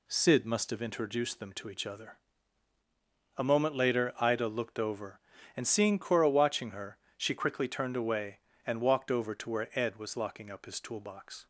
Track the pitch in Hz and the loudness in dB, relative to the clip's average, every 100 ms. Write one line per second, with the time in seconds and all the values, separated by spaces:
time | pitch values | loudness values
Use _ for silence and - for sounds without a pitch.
0 | _ - - 139 110 113 - 107 113 101 | _ 2 6 6 6 -2 -2 -4 -4 -4
1 | 107 117 120 - 101 - 107 95 107 101 | -4 -2 -4 -6 -10 -10 -10 -8 -8 -8
2 | 113 - _ _ _ _ _ _ _ _ | -14 -20 _ _ _ _ _ _ _ _
3 | _ _ _ - 131 147 156 139 127 123 | _ _ _ -4 4 4 4 2 4 4
4 | 123 - 120 120 113 110 113 - 110 101 | 0 2 2 2 0 -2 -6 -2 -4 -4
5 | 101 - _ - - - 123 - 208 196 | -10 -16 _ -20 -14 -6 -2 2 2 2
6 | - 175 156 139 147 - 120 98 101 - | 2 4 6 6 4 2 -8 -10 -12 -14
7 | _ _ - 131 151 - 131 - 131 123 | _ _ -4 -2 -2 -2 -4 -2 -4 -2
8 | 113 107 101 101 _ _ - 117 123 131 | 0 -2 -4 -12 _ _ -4 0 2 2
9 | - 123 107 107 117 110 110 131 117 104 | 2 -2 -2 -6 -4 -4 -2 -2 -2 -4
10 | 107 123 107 - 104 98 - - - 113 | -10 -4 -6 -6 -14 -12 -12 -12 -10 -10
11 | 101 98 - - | -10 -14 -16 -18